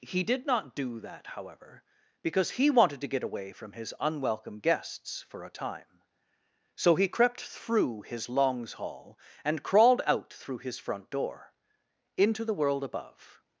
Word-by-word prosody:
He 185 0 -1
did 250 +5 0
not 240 - 0
do 125 -4 -4
that, - - -13
however, - - -13 0.4
because 185 +2 +1
he 275 +4 +4
wanted 230 - +5
to 140 - -3
get 135 -2 -2
away 95 0 -5
from 100 - -14
his 115 -1 -8
unwelcome 130 -9 -2
guests - - -1
for - - -12
a - - -11
time. - - -9 0.7
So 170 -2 +5
he 195 +3 +4
crept 240 +5 +3
through 170 - -1
his 115 +1 -7
longs 125 -2 +1
hall - - -10 0.3
and 155 0 -1
crawled 235 +5 +7
out - - +1
through 130 -3 -8
his 130 -1 -6
front 100 -3 -6
door, 140 - -5 0.6
into 220 +3 +3
the 225 -1 -1
world 140 -6 0
above. 135 - -10
140 Hz, 165 wpm, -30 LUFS, -, 0.7 s, crawled